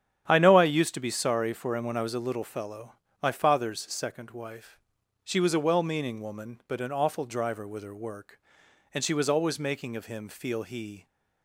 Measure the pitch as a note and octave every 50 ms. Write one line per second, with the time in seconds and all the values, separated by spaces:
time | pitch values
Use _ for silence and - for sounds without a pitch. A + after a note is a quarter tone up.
0 | _ _ _ _ _ - D#3+ D#3+ E3 F#3 G3 F#3 F3 D#3 D3 D#3+ E3 - - D3
1 | B2+ A#2+ A2 - - C3+ A#2 A2+ A2+ A2+ A#2 - - B2+ A#2 A#2 A#2 A#2 A#2 A#2+
2 | A2+ A2+ A#2 A#2+ A#2 B2+ B2 A#2+ G#2+ - - C3 G#2+ G#2 G#2+ G#2+ A#2 A#2+ - _
3 | _ _ _ _ - C3+ B2 - - D3+ D3 C3+ A#2+ A2+ G#2 - - - - -
4 | - A2+ - - A#2+ A2+ A#2 A#2+ A#2 A2+ A2+ A2+ - - - _ _ _ _ _
5 | _ _ _ _ _ - - F#3+ F3 F3 D#3 D#3+ D3 D#3+ E3+ F3 E3+ D#3+ D#3+ D#3
6 | C#3+ B2 A2+ G#2+ G#2+ G#2+ G#2 G#2 A2 A#2 A#2+ _ _ - C3+ A#2+ B2+ B2+ C#3+ C#3
7 | C#3+ D#3 - - C#3+ A#2+ A2+ B2 A#2 A#2 A2+ G#2 G#2 G2+ G#2+ G#2+ G2+ G2+ G2+ G#2
8 | A2+ A2+ G#2 G2+ G2+ - - _ _ _ _ _ _ _ _ _ _ _ - D3
9 | C3 - D#3+ D3 C#3+ C3+ D3 D#3+ E3 E3 - D3 D3 C#3 C#3+ - - B2 A2+ A2
10 | G#2+ - A#2 A2 G#2+ G2+ - - - B2+ A#2 A2+ G#2+ F#2+ B2 A#2 A2 G#2+ G#2 G2
11 | _ _ _ _ _ _ _ _